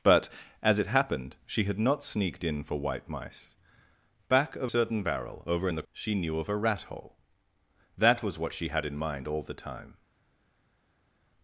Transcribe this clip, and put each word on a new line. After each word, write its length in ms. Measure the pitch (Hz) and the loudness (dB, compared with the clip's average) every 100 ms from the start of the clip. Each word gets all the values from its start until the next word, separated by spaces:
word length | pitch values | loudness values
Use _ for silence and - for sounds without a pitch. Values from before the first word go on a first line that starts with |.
But, 260 | 101 87 - - - - | 8 8 6 -14 -20 -2
as 160 | 110 104 | 2 2
it 80 | 90 | 4
happened, 480 | 131 139 69 62 - | 2 2 -4 -4 -14
she 180 | - - | -6 -2
had 140 | 101 98 | -2 0
not 240 | 117 147 | 0 0
sneaked 400 | - 110 92 - | -2 -2 -2 -2
in 200 | 85 73 | -4 -4
for 160 | 71 73 | -4 -4
white 280 | 69 64 - | -2 -6 -8
mice; 480 | 73 - - - _ _ _ _ _ _ _ _ | -10 -10 -14 -18 _ _ _ _ _ _ _ _
back 260 | 131 151 | 2 2
of 160 | - 127 | -4 0
certain 360 | 120 110 110 | 2 2 0
barrel, 400 | 87 69 58 53 - | 0 -2 -4 -8 -2
over 220 | 87 92 | 0 2
in 80 | 80 | -2
the 60 | - | -6
she 240 | - - 101 | -8 -2 0
knew 240 | 82 80 | 0 -2
of 80 | 80 | -2
a 80 | 104 | 0
rat 260 | 110 104 | 0 -2
hole. 340 | - - - _ _ _ _ _ _ _ _ - | -6 -12 -12 _ _ _ _ _ _ _ _ 4
That 260 | 113 123 | 4 4
was 160 | 107 80 | -2 -2
what 140 | 80 | -4
she 160 | - 80 | -2 -2
had 160 | 78 | -2
in 120 | 73 73 | -2 -4
mind 320 | 78 69 69 | -4 -4 -4
all 160 | 76 | -4
the 100 | 73 | -4
time. 420 | - - 60 58 - _ _ _ _ _ _ _ _ _ _ _ _ _ _ | -10 -10 -12 -16 -20 _ _ _ _ _ _ _ _ _ _ _ _ _ _